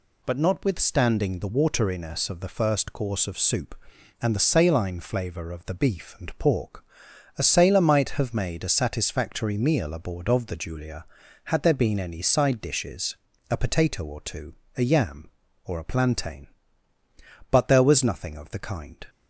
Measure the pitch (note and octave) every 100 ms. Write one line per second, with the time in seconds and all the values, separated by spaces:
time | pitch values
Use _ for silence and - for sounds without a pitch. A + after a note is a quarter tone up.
0 | _ _ - B2+ E3 F#3+ G3 F3+ - D3
1 | A#2+ A2 G2 F#2 G2 A#2+ D#3 - G2+ F2+
2 | D#2+ - - F2+ F#2+ - A2 G#2+ - -
3 | G#2 G2 - F#2 - G#2 C#2+ - - -
4 | - _ A#2 G2+ - E3 F3 C#3 G2 F2
5 | - G#2 F#2 F2 E2+ F2 - F2+ C#3 F2+
6 | - - E2+ - D3+ G2 - - _ -
7 | - - - - - F3 F3+ G3 E3 D3
8 | C3+ - C3 A2+ F#2 E2 - - B2 -
9 | - - A2+ - A2 G#2 C3 D3 D#2 D#2+
10 | F2+ F2 F2 B2 A#2+ E2 - D#2+ D2+ D2+
11 | - - - - - D#3+ E3+ C#3 A2+ G#2
12 | F2+ E2 - - C#3+ A#2 D#2+ - D2+ B1+
13 | - - _ _ _ A2+ A#2 - D#3+ -
14 | D2+ D2+ - E2 D#2 - _ - B2 D3+
15 | F#2 C#2+ C#2+ _ _ _ - E2+ D#2+ C3
16 | B2+ A#2 E2 C#2 C#2 _ _ _ _ _
17 | _ _ - - - B2+ - C3 C3 C#3
18 | A#2+ E2+ E2+ D2+ D2 G2 - F2 C#2+ -
19 | - _